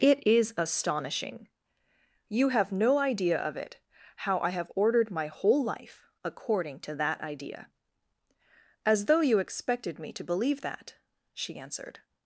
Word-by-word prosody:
It 280 Hz, +1 st, +6 dB
is 230 Hz, +1 st, +5 dB
astonishing. 165 Hz, -1 st, -2 dB, 0.8 s
You 250 Hz, +5 st, +3 dB
have 210 Hz, -6 st, +2 dB
no 225 Hz, +9 st, +4 dB
idea 210 Hz, -12 st, +2 dB
of -, -, -4 dB
it, -, -, -9 dB, 0.4 s
how 190 Hz, -2 st, 0 dB
I 170 Hz, -, +1 dB
have 175 Hz, -1 st, -5 dB
ordered 225 Hz, +2 st, +3 dB
my 160 Hz, -4 st, -3 dB
whole 205 Hz, -, +3 dB
life 230 Hz, -, -7 dB, 0.2 s
according 175 Hz, -, -3 dB
to 150 Hz, -, -8 dB
that 150 Hz, +1 st, -1 dB
idea." 145 Hz, -2 st, -9 dB, 1.1 s
"As 215 Hz, -1 st, +3 dB
though 310 Hz, +6 st, +5 dB
you 255 Hz, -9 st, +5 dB
expected 200 Hz, -2 st, -3 dB
me 155 Hz, -, -9 dB
to -, -, -8 dB
believe 240 Hz, +11 st, 0 dB
that," -, -, -8 dB, 0.4 s
she -, -, -6 dB
answered. -, -, -9 dB
205 Hz, 145 wpm, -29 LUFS, 170-245 Hz, 1.1 s, It